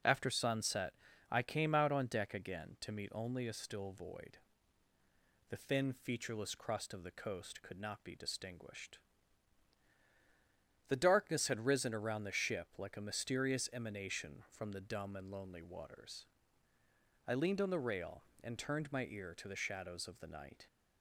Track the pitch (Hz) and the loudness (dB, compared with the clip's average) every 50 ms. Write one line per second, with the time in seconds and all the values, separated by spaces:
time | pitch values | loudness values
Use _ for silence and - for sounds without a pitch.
0 | - 120 135 - - 127 - - - 117 113 110 104 - - 104 92 - - - | 8 8 6 8 4 0 2 4 2 2 2 2 0 2 2 2 0 0 -4 -12
1 | - - - - - - 117 123 120 - - 156 156 156 156 151 151 143 143 139 | -20 -20 -20 -20 -6 0 2 2 2 2 2 2 4 6 6 6 6 6 4 2
2 | 131 117 - 110 101 - - 101 92 95 92 82 - 90 - _ - - 107 104 | 2 2 2 0 0 0 -2 -6 -4 -4 -4 -4 -6 -10 -10 _ -6 -4 -4 -4
3 | 101 - - 110 113 120 127 127 123 113 104 - - - - 101 98 98 95 90 | -4 -4 -4 -2 -2 0 0 0 -2 -2 -4 -6 -8 -6 -6 -4 -4 -6 -6 -8
4 | 87 90 90 87 - - - - - _ _ _ _ _ _ _ _ _ _ _ | -8 -8 -8 -10 -10 -12 -16 -20 -20 _ _ _ _ _ _ _ _ _ _ _
5 | _ _ _ _ _ _ _ _ _ _ 101 - - - 139 135 135 135 123 - | _ _ _ _ _ _ _ _ _ _ -10 -10 0 2 4 4 4 2 0 -2
6 | - - 123 113 - - 113 107 101 - - - - - 110 101 - - - 95 | -2 -2 -2 -2 -2 -4 -2 -2 -2 -4 -4 -6 -2 -2 -2 -2 -2 -6 -8 -8
7 | 85 90 - - - 110 98 90 85 - - - - - 95 92 104 107 101 - | -8 -10 -10 -6 -4 -4 -4 -4 -6 -10 -14 -14 -12 -12 -10 -6 -6 -6 -6 -6
8 | _ 90 85 - - - - - - 92 90 82 - - - - - - - - | _ -12 -10 -6 -6 -6 -4 -4 -8 -10 -10 -12 -14 -14 -12 -12 -12 -12 -14 -20
9 | _ _ _ _ _ _ _ _ _ _ _ _ _ _ _ _ _ _ _ _ | _ _ _ _ _ _ _ _ _ _ _ _ _ _ _ _ _ _ _ _
10 | _ _ _ _ _ - - _ _ _ _ _ _ _ _ _ _ - 135 123 | _ _ _ _ _ -20 -20 _ _ _ _ _ _ _ _ _ _ -2 0 6
11 | 170 180 190 208 - - 160 - - - 127 107 113 135 139 127 - 127 110 107 | 8 8 8 8 6 4 0 2 2 2 2 2 4 4 4 4 4 0 0 0
12 | 104 110 107 110 104 98 - - - - 113 90 80 _ - - 98 98 - 107 | 0 0 0 0 -2 0 0 0 2 2 0 0 -2 _ -8 -6 -6 -6 -6 -6
13 | 104 104 - - - - 135 131 131 131 131 127 - - - 123 117 110 101 101 | -6 -2 -2 -2 0 2 2 4 4 4 2 2 0 -2 -4 -4 -4 -4 -4 -4
14 | 98 95 - - - 80 71 - - - - - 113 104 98 98 95 - 110 101 | -4 -2 -2 -4 -4 -6 -12 -14 -16 -18 -6 -6 -4 -4 -4 -6 -4 -2 -2 -2
15 | 101 98 98 98 95 95 98 98 98 95 90 85 82 87 87 85 80 - - - | -2 -2 -4 -6 -6 -6 -6 -6 -6 -6 -8 -10 -10 -8 -8 -10 -10 -10 -12 -16
16 | - - - - - _ _ _ _ _ _ _ _ _ _ _ _ _ _ _ | -12 -12 -12 -12 -12 _ _ _ _ _ _ _ _ _ _ _ _ _ _ _
17 | _ _ _ _ _ - 123 131 160 180 202 190 202 190 185 165 127 120 104 92 | _ _ _ _ _ 0 2 4 4 4 4 4 2 2 2 2 2 2 2 2
18 | 85 - 98 - - - _ - - 117 120 - - - 147 151 156 139 139 131 | 0 -4 -6 -12 -16 -20 _ -12 -8 -6 -6 -4 -2 -2 0 0 0 0 -2 -2
19 | 123 - 107 104 95 85 82 - - 101 98 - - - 101 95 90 90 87 85 | -2 -2 -4 -6 -6 -6 -8 -8 -8 -6 -4 -2 -2 -2 -2 -4 -4 -6 -6 -6
20 | - - - - - 80 78 76 71 67 - _ - - _ _ _ _ _ _ | -6 -8 -8 -10 -10 -10 -8 -10 -10 -12 -14 _ -20 -20 _ _ _ _ _ _